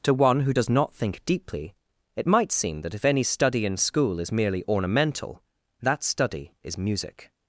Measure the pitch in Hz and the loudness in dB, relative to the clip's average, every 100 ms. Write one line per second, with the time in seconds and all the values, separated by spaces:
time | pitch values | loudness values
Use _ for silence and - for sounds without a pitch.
0 | - 131 135 135 135 123 113 123 147 - | 2 4 4 4 2 0 2 2 2 -2
1 | 107 85 - 180 - 76 78 _ _ _ | -6 -4 -2 -2 -2 -8 -10 _ _ _
2 | _ - - 214 226 - 90 78 85 104 | _ -4 2 2 2 0 -2 -4 -6 -2
3 | 139 139 120 - 135 123 104 95 - 156 | 0 2 0 0 0 2 -2 -2 0 0
4 | 127 85 85 110 104 95 - 104 92 117 | 0 0 -2 0 0 -2 0 0 2 0
5 | 156 - - - _ _ _ _ 123 147 | 0 -2 -10 -12 _ _ _ _ -2 0
6 | - - 131 73 71 _ - 80 98 101 | -2 -2 -2 -4 -12 _ -12 -4 -2 -2
7 | - - - _ | -6 -14 -20 _